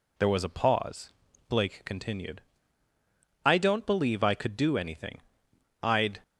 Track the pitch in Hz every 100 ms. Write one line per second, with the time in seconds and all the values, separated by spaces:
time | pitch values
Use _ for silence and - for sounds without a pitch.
0 | _ _ 101 98 90 - 131 123 - -
1 | - _ _ _ _ 117 98 - - 98
2 | - 101 85 - _ _ _ _ _ _
3 | _ _ _ _ 143 180 196 214 - 196
4 | 135 107 104 101 113 104 151 127 85 80
5 | - - _ _ _ _ _ _ 113 110
6 | 107 101 _